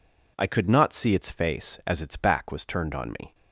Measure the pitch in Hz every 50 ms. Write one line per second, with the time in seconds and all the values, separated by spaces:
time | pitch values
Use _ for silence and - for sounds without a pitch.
0 | _ _ _ _ _ _ _ - 98 - - 117 92 90 117 143 151 - - -
1 | - 117 98 87 - - - - 85 80 71 57 - - - - _ - 90 78
2 | 80 71 - - - 104 80 - - - 80 - - - - 90 82 78 71 67
3 | 60 57 - - 50 - _ _ _ _